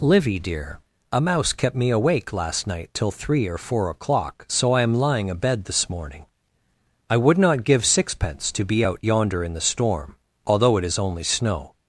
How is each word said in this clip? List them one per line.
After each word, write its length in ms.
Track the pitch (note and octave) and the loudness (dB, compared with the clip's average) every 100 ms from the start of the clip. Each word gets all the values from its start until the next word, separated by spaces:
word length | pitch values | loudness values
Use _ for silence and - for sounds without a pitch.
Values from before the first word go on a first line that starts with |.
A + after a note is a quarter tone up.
Livy 360 | C#3+ G3 C3 F#2+ | 6 4 4 -4
dear, 400 | F2 D#2 C#2+ - _ _ _ | -4 -6 -8 -14 _ _ _
a 100 | B2 | -2
mouse 320 | E3+ F3 - | 0 0 -2
kept 240 | - C3 B2+ | 0 -2 0
me 140 | B2 | 0
awake 420 | A2+ C#3 D3+ - | 2 2 0 -2
last 340 | G2 E2 - G2+ | -6 -4 -4 -6
night 220 | E2+ - | -6 -8
till 180 | - G#2+ | -4 -4
three 340 | - - D3 G2 | -2 -2 0 0
or 100 | E2+ | -4
four 320 | - A#2 F#2 | -4 -2 -2
o'clock 560 | D#2+ - C3+ D2 - - | -4 -2 -2 -2 -12 -6
so 240 | - B2 | 0 2
I 80 | B2+ | 2
am 140 | A#2 | 2
lying 360 | A#2 C#3+ B2+ G2 | 2 0 0 -2
abed 360 | F2 B2+ B2 F#2 | -2 -2 -2 -4
this 240 | - - | -6 -4
morning. 340 | F2 D2+ D2+ - _ _ _ _ _ _ _ _ | -8 -10 -14 -20 _ _ _ _ _ _ _ _
I 80 | A#2 | 2
would 200 | B2+ E3+ | 4 4
not 280 | F#3 C#3 G#2+ | 4 2 4
give 180 | C3+ | 4
sixpence 640 | - - - - F2+ D2 - | 4 0 0 -4 -6 -4 -8
to 120 | - | -4
be 220 | G2 G#2+ | 0 2
out 160 | G2+ F#2 | 0 0
yonder 420 | A2 A2 G#2+ F#2 | 0 2 2 -2
in 120 | E2+ | -4
the 80 | E2 | -2
storm, 560 | - - A#2 E2+ C#2+ - _ _ | -4 0 0 -2 -6 -18 _ _
although 300 | - G#2 B2 | 0 4 6
it 80 | G#2 | 4
is 160 | F2 F#2+ | 0 -2
only 240 | G2 E2+ | -2 -4
snow. 520 | E2 - A2+ E2 - _ | -4 -2 0 -2 -6 _